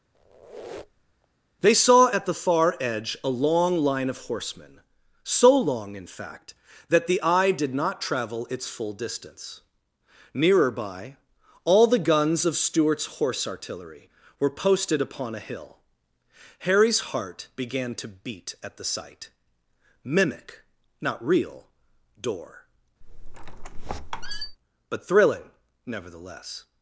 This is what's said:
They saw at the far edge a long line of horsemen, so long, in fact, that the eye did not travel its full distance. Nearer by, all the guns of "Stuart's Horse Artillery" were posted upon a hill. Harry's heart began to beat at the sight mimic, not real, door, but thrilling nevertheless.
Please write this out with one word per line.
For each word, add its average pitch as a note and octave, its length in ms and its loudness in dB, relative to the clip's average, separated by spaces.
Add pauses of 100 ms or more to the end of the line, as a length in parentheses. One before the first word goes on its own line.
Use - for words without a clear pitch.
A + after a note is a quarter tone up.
(1600)
They G#3+ 120 6
saw B3 380 6
at G3 140 -2
the F3 80 -2
far E3+ 460 2
edge A2 440 -4
a C3+ 60 0
long E3 480 2
line C3+ 320 0
of B2+ 80 -8
horsemen, D#2 640 -10 (440)
so B3+ 320 6
long, A#2+ 400 -2
in F#2 100 -12
fact, - 480 -14 (360)
that E3 180 4
the F3+ 140 2
eye F#3 300 4
did C#3+ 220 -2
not E3+ 280 -4
travel A#2 480 -4
its B2+ 200 -8
full G#2+ 240 -8
distance. - 680 -12 (720)
Nearer D#3+ 360 4
by, G#2+ 460 -10 (480)
all G#3+ 240 8
the A#3 100 4
guns D#3 480 2
of D3+ 100 2
"Stuart's D#3 500 2
Horse - 420 -4
Artillery" F2+ 600 -12 (300)
were C#3+ 140 2
posted F3+ 500 2
upon B2 320 -6
a G#2 120 -12
hill. F2 320 -12 (840)
Harry's G#3 400 4 (120)
heart G2 440 -6
began B2 400 -6
to - 120 -12
beat G2 540 -14
at G2+ 140 -14
the G2 80 -14
sight - 460 -10 (760)
mimic, D#3+ 580 -2 (400)
not A#2+ 240 -4
real, F#2+ 400 0 (560)
door, F#2 440 -8 (2250)
but - 180 -8
thrilling D3+ 440 4 (360)
nevertheless. F2 800 -12 (140)